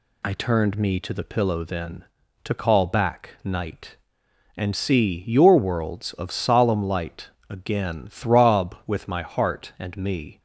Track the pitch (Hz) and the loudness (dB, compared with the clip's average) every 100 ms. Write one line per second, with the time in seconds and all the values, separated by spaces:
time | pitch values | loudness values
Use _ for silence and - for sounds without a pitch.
0 | _ _ 101 98 - 113 104 101 104 92 | _ _ -8 -4 0 2 2 0 0 -2
1 | - 87 85 - 98 85 82 87 85 85 | -4 -8 -4 -2 0 -2 -4 -6 -8 -12
2 | - _ _ _ - - - 104 90 110 | -16 _ _ _ -8 -4 2 2 4 0
3 | 92 - - - 98 90 85 - - - | -2 -6 -20 -12 -6 -6 -6 -12 -20 -20
4 | _ _ _ _ _ - 104 98 - 131 | _ _ _ _ _ -6 -4 -4 2 2
5 | 107 85 98 117 180 170 95 87 80 82 | 2 -2 0 6 6 6 2 -4 -6 -8
6 | - - 87 - - 120 120 107 98 92 | -12 -10 -8 -6 2 4 4 2 0 -2
7 | 80 - - _ _ 98 92 104 92 80 | -4 -12 -20 _ _ -12 -4 -4 -4 -6
8 | 60 - 113 120 120 104 90 - - 101 | -12 -10 4 6 6 4 0 -8 -6 -6
9 | - 87 85 - 101 - - - 92 95 | -4 -6 -6 -2 -2 -2 -14 -12 -10 -6
10 | 98 90 76 - | -4 -4 -8 -16